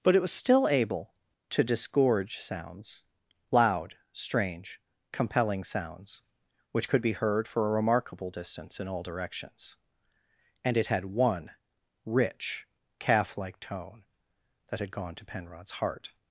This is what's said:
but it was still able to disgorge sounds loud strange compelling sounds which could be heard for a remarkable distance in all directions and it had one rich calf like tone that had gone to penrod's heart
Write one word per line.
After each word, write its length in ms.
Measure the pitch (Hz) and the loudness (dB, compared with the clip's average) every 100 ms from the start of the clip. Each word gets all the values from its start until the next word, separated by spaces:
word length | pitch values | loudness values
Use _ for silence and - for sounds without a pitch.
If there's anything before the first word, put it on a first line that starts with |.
but 120 | 185 | 6
it 60 | 175 | 4
was 100 | 180 | 6
still 360 | - - 262 262 | 4 6 4 6
able 460 | 143 110 90 95 _ _ _ _ | 2 0 -2 -6 _ _ _ _
to 120 | - | 0
disgorge 760 | 120 117 - 143 131 107 98 - | 2 2 2 4 4 2 0 -6
sounds 640 | - 90 87 90 - - _ _ _ _ _ | -6 -6 -10 -14 -14 -16 _ _ _ _ _
loud 440 | 123 117 90 85 - _ | 4 6 2 -4 -16 _
strange 680 | - - 123 95 85 92 - _ _ _ | -8 -2 0 0 -6 -14 -20 _ _ _
compelling 520 | - 117 123 110 98 | -4 0 2 0 -2
sounds 580 | 92 107 85 85 98 - _ _ _ _ _ | -2 -4 -6 -12 -14 -16 _ _ _ _ _
which 160 | 117 - | -4 2
could 160 | 131 | 2
be 100 | 113 | 2
heard 360 | 107 110 104 110 | 0 0 0 -2
for 180 | - 107 | -2 0
a 100 | 107 | 2
remarkable 540 | 110 123 - - 92 | 2 2 0 -10 -8
distance 480 | 87 87 - 82 - | -8 -8 -8 -10 -8
in 80 | 95 | -6
all 160 | 92 | -6
directions 760 | 87 87 90 - - - - - _ _ _ _ _ _ _ _ | -6 -8 -8 -10 -12 -8 -8 -8 _ _ _ _ _ _ _ _
and 140 | 127 117 | 2 2
it 120 | 107 | 2
had 180 | 104 95 | 0 0
one 460 | 104 127 90 82 - _ _ _ _ | 2 2 2 -8 -20 _ _ _ _
rich 640 | 110 120 117 - - - - _ _ _ | -2 0 0 -2 -8 -8 -12 _ _ _
calf 400 | - 110 104 - | 4 4 4 -6
like 200 | 95 - | -10 -10
tone 460 | - 98 87 95 _ _ _ _ _ _ _ | -12 -10 -10 -18 _ _ _ _ _ _ _
that 140 | 101 | -6
had 100 | 101 | -6
gone 240 | 104 90 | -6 -8
to 100 | 82 | -10
penrod's 560 | - 95 87 85 92 - | -12 -12 -12 -14 -14 -4
heart 320 | 101 - - _ _ | -4 -4 -14 _ _